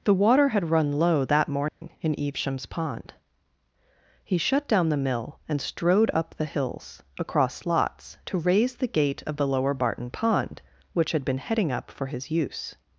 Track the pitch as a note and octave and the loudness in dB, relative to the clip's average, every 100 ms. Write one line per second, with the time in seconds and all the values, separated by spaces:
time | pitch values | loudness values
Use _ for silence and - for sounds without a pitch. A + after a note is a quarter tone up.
0 | - F#3+ G3+ C4 C#4+ G#3+ E3 D#3+ D3 C#3+ | 2 4 6 4 4 2 2 2 2 2
1 | E3+ D#3 C3 D3+ - C#3+ D3 _ D#3 _ | 4 2 2 2 2 -2 -4 _ -18 _
2 | D#3+ D3+ C#3+ C3+ C#3+ C3+ - - D#3+ A#2 | -2 0 -4 -4 -4 -4 -6 -6 -6 -6
3 | - - _ _ _ _ _ _ _ _ | -12 -20 _ _ _ _ _ _ _ _
4 | _ _ _ F3 - C#4 C#4+ G3+ E3 D3 | _ _ _ -2 2 -2 2 2 2 2
5 | C3+ A#2+ A#2 - - D3 - - E3+ F#3+ | 0 -2 -6 -14 -4 -4 -4 -2 2 4
6 | A3 D#3+ - - D3+ D3+ B2+ - - - | 4 0 -4 -6 -4 -2 -4 -6 -14 -20
7 | _ - E3+ D#3+ C3 - F3 E3 - - | _ -10 -2 2 0 0 -2 0 0 -4
8 | - - - F3+ E3 F#3+ B3 - B3+ D#3+ | -20 -18 -4 -2 2 2 2 -2 -2 2
9 | C#3+ C#3 - D3+ C#3 C3 C3+ C3+ B2 - | 0 0 -6 -2 0 2 0 0 -2 -2
10 | B2 - A3+ E3+ - - - _ _ F3 | -8 -2 0 0 -2 -10 -18 _ _ -2
11 | D#3+ D#3 C3+ C3 - A3+ E3+ B2 - - | 0 0 -2 -4 -2 -2 0 -4 -8 -8
12 | C3+ C3 - E3 C#3 - - - _ | -6 -6 -2 -2 -2 -6 -12 -16 _